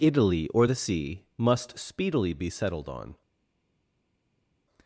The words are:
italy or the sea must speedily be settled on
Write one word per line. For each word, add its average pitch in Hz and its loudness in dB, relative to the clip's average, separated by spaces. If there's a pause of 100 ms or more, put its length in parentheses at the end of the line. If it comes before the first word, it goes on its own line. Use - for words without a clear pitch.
italy 107 4
or 120 4
the 123 0
sea 82 -4 (120)
must 120 0
speedily 151 -2
be 82 -4
settled 82 -6
on 60 -12 (1700)